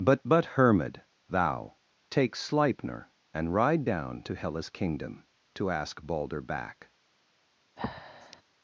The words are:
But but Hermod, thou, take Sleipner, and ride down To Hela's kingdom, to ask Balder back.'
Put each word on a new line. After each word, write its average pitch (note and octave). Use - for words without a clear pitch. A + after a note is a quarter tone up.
But C3
but D#3+
Hermod, G#2
thou, D2
take C3
Sleipner, A#2
and E2
ride C3
down D2+
To -
Hela's D#2+
kingdom, D2+
to G2
ask D#2
Balder D2+
back.' C2